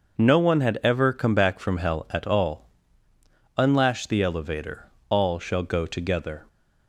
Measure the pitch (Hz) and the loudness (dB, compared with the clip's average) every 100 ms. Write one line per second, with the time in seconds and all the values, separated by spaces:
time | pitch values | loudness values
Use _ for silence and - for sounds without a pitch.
0 | _ - 113 160 170 156 127 110 120 123 | _ 2 4 4 4 2 0 0 0 2
1 | 131 127 117 104 95 - - 90 87 80 | 0 0 0 2 2 0 -4 -2 -2 -2
2 | - 85 101 101 85 - _ _ _ _ | -4 -8 0 0 0 -4 _ _ _ _
3 | _ _ _ _ _ - 135 139 131 120 | _ _ _ _ _ 0 2 4 2 -2
4 | - 107 92 82 78 76 - - - _ | -2 0 0 -2 -6 -8 -8 -14 -18 _
5 | _ 101 95 85 - 92 87 87 80 - | _ 2 2 -2 -4 -4 -2 -4 -4 -6
6 | 87 87 80 76 - _ _ _ | -4 -4 -6 -14 -18 _ _ _